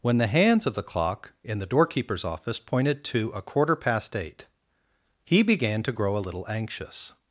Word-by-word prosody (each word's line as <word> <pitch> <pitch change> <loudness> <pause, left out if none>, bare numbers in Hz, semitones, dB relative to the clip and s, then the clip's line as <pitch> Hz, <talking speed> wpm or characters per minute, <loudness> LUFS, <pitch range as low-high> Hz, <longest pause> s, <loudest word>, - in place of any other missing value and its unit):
When 120 0 +3
the 120 -1 +3
hands 215 - +5
of - - 0
the - - -4
clock 90 +3 -4
in 110 -3 -5
the 95 - -7
doorkeeper's 140 - +1
office 80 +8 -5
pointed 130 +5 0
to 115 -3 -1
a 100 - -6
quarter 150 +8 +2
past 120 -8 -2
eight, - - -8 0.8
he 185 +6 +5
began 115 - +2
to 130 - -1
grow 105 -4 -1
a 100 - -3
little 90 +3 -9
anxious. 110 +1 -6
115 Hz, 190 wpm, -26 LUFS, 105-145 Hz, 0.8 s, hands